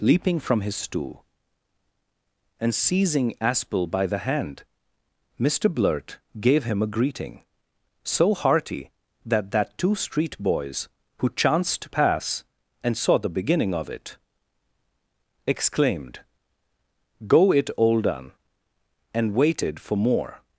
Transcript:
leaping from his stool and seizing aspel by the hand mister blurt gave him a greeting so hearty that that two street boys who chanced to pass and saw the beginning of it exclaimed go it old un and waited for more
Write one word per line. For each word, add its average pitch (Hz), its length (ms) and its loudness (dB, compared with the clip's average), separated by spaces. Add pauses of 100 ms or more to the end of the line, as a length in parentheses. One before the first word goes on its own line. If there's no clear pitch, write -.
leaping 170 360 2
from 117 220 0
his 101 140 -4
stool - 500 -8 (1300)
and 113 140 0
seizing 156 680 0
aspel 107 500 -2
by 95 180 0
the 98 100 -2
hand 98 460 -4 (760)
mister 147 320 0
blurt 95 480 0 (220)
gave 127 240 4
him 110 180 -2
a 107 60 0
greeting 104 560 -4 (600)
so 190 300 2
hearty 135 560 0 (340)
that 107 280 0
that 107 260 0
two - 160 0
street - 460 -4
boys 78 500 -2 (280)
who 127 120 0
chanced - 540 0
to - 60 -18
pass 104 560 0 (360)
and 120 140 0
saw - 220 2
the 98 180 -2
beginning 107 380 0
of 80 160 -4
it - 260 -14 (1300)
exclaimed 101 760 -2 (1040)
go 170 240 6
it 143 240 2
old 113 320 4
un 65 240 -4 (840)
and 113 200 0
waited 117 480 0
for 104 160 -2
more 104 440 0 (160)